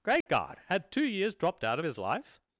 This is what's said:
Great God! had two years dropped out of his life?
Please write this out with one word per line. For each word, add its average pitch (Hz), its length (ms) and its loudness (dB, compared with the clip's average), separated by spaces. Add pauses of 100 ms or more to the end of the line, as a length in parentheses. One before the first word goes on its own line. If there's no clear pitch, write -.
Great - 280 2
God! 95 380 0
had 185 260 -4
two 294 120 2
years 190 300 0
dropped 165 300 -2
out 117 120 2
of 160 80 -4
his 151 160 -4
life? 110 440 -4 (180)